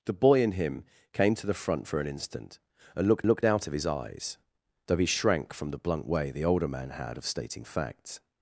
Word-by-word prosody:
The 110 Hz, -, -2 dB
boy 130 Hz, +7 st, +7 dB
in 110 Hz, -4 st, +2 dB
him 80 Hz, -7 st, -3 dB, 0.3 s
came 100 Hz, +3 st, +4 dB
to 100 Hz, -, -9 dB
the 105 Hz, -, +2 dB
front 85 Hz, -, -3 dB
for -, -, -1 dB
an 75 Hz, -, -3 dB
instant 70 Hz, -1 st, -9 dB, 0.4 s
and 100 Hz, -, +1 dB
looked 110 Hz, -1 st, +4 dB
looked 115 Hz, 0 st, +4 dB
out 105 Hz, -3 st, +4 dB
of -, -, -9 dB
his 75 Hz, +4 st, -2 dB
eyes, 75 Hz, -6 st, -4 dB, 0.5 s
though 90 Hz, -, +4 dB
he 90 Hz, +1 st, +3 dB
shrank -, -, +2 dB
from 75 Hz, -, -7 dB
the 70 Hz, -, -7 dB
blunt 80 Hz, -3 st, -3 dB
way 75 Hz, -5 st, -1 dB
the 75 Hz, +3 st, -5 dB
older 85 Hz, -1 st, +3 dB
man 65 Hz, 0 st, -7 dB
had -, -, -8 dB
of -, -, -9 dB
stating -, -, -5 dB
facts. -, -, -7 dB
85 Hz, 230 wpm, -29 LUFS, 75-105 Hz, 0.5 s, boy